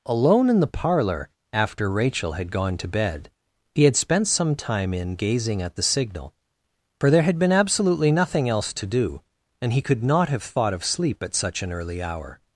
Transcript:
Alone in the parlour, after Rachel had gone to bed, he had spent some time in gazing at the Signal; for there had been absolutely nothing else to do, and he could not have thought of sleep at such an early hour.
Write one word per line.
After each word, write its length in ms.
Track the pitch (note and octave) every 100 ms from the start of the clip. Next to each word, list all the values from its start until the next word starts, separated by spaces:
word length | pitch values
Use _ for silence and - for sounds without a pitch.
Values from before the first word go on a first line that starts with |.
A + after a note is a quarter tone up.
Alone 440 | - A#2 C#3 A3 B3+
in 100 | A3
the 80 | E3
parlour, 600 | - D#3 F3 G#2 D#2+ C#2+ _ _
after 360 | G#2+ G#2+ - G#2
Rachel 440 | G2 B2+ - E2+
had 180 | D#2 F2+
gone 260 | F#2+ F#2+ F2+
to 100 | F#2
bed, 420 | G#2 G#2+ D2+ - _ _ _ _
he 80 | -
had 120 | D3
spent 320 | - - F3 G#3+
some 280 | - E3
time 380 | D3 - G#2+ F#2+
in 220 | F2+ F2+
gazing 460 | F2+ G#2 A#2+ A2+ G2+
at 140 | F2
the 60 | -
Signal; 500 | - C#3 A#2 E2 C2+ _ _ _ _ _ _ _
for 100 | C#3+
there 120 | E3
had 180 | D#3+ E3
been 120 | F3+
absolutely 600 | F#3+ G3+ - F#3+ E3+ D3+
nothing 380 | D3+ C#3+ E3 B2
else 240 | G#2+ -
to 120 | -
do, 360 | G2+ A#2+ G2+ C#2+ _ _ _ _
and 120 | B2
he 80 | B2+
could 220 | - B2
not 260 | B2 D#3+ E3
have 140 | B2+
thought 300 | - - A2
of 100 | F#2
sleep 400 | - - F3 G#2+
at 120 | F2+
such 260 | - F#2 -
an 100 | F#2
early 300 | F2 E2+ F2
hour. 400 | F2 E2 C2+ - _